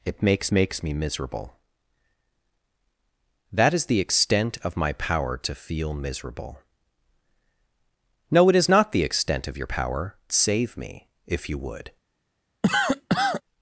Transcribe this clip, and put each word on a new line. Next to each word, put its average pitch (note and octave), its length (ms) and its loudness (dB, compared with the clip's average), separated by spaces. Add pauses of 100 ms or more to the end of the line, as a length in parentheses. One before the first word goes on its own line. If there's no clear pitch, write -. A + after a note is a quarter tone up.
It - 200 -6
makes G2 300 2
makes F#2+ 300 2
me D#2+ 100 -4
miserable. C#2+ 640 -6 (1900)
That A2+ 220 4
is E3 120 -2
the A2 140 2
extent G#2+ 580 0
of - 180 -6
my D2+ 160 0
power C#2 460 -2
to - 160 -8
feel D#2+ 380 -6
miserable." C#2 680 -8 (1700)
"No, F3 180 8
it F#3 60 6
is F3+ 140 4
not G3 240 4
the F2+ 100 4
extent C#2 460 -2
of C2 80 -8
your C2 100 -6
power. C2+ 540 -6 (120)
Save A2 460 0
me - 320 -14 (160)
if - 240 -4
you D2 80 -4
would. C2 340 -10 (1700)